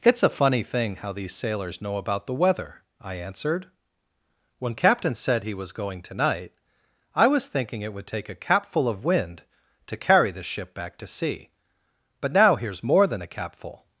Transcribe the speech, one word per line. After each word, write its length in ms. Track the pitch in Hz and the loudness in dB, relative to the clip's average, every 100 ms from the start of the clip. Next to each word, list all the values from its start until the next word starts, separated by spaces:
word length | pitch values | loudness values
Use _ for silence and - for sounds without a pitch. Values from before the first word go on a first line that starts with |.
"It's 200 | - 247 | 4 4
a 60 | 165 | 0
funny 340 | - 139 127 | 4 2 2
thing 320 | 101 123 113 95 | 0 -2 -2 -4
how 140 | 104 | -8
these 240 | 98 95 | -6 -8
sailors 440 | - 113 107 92 - | -4 -4 -2 -4 -6
know 180 | 104 101 | -4 -4
about 280 | 95 101 | -2 -4
the 80 | - | -2
weather," 480 | 131 180 185 - - _ _ | 0 2 0 -6 -14 _ _
I 160 | 95 | -10
answered. 540 | 92 90 98 147 175 185 _ _ _ _ _ _ _ _ _ | -8 -8 -4 -2 -2 -6 _ _ _ _ _ _ _ _ _
"When 160 | 123 | -6
Captain 400 | 117 185 - 165 | 2 2 4 -2
said 300 | 117 - 120 | -2 0 0
he 100 | 101 | -2
was 180 | 98 92 | -6 -8
going 300 | - 101 92 | -6 -6 -6
tonight, 520 | - 101 147 90 90 _ _ _ _ _ _ | -10 -2 0 -2 -8 _ _ _ _ _ _
I 140 | 151 233 | 2 4
was 200 | 285 - | 4 0
thinking 340 | 139 110 110 | -4 -4 -6
it 120 | 104 | -6
would 140 | 101 - | -8 -6
take 200 | 110 - | -8 -8
a 60 | |
capful 540 | - - 196 - 160 123 | -14 0 0 2 0 0
of 140 | 98 | 0
wind 380 | 135 180 85 85 _ _ _ _ | 0 0 0 -8 _ _ _ _
to 120 | - 107 | -12 -4
carry 340 | - 185 113 | 6 6 6
the 100 | 90 | -2
ship 320 | 87 - 90 | -8 -8 -8
back 240 | - 87 - | -8 -10 -10
to 100 | 98 | -12
sea, 440 | - 160 101 - _ _ _ _ _ _ _ | -6 -4 -6 -12 _ _ _ _ _ _ _
but 120 | 139 | 0
now 240 | 175 214 | 6 6
here's 260 | 131 110 92 | 6 0 -4
more 240 | 117 170 | 4 4
than 160 | 196 107 | 4 0
a 60 | 87 | -6
capful." 580 | - 87 - 90 - _ _ | -8 -8 -8 -12 -12 _ _